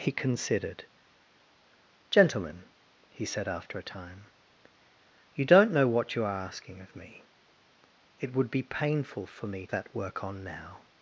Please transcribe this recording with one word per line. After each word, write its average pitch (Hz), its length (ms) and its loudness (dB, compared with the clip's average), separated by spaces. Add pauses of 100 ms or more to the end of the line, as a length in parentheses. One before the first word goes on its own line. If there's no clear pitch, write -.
He 143 100 0
considered. 110 760 -2 (1200)
"Gentlemen," 92 540 4 (440)
he - 160 -10
said 101 240 -4
after 90 300 -8
a 90 60 -10
time, 92 480 -14 (1040)
"you 139 100 -2
don't 196 260 10
know 143 160 6
what 117 280 2
you 117 80 2
are 101 160 -2
asking 92 400 -12
of 92 160 -20
me. - 300 -18 (920)
It 127 140 -6
would 127 160 0
be 131 140 -2
painful 147 640 -4
for - 180 -12
me 95 240 -8
that 98 260 -6
work 98 260 -6
on 98 220 -8
now." 85 380 -14 (200)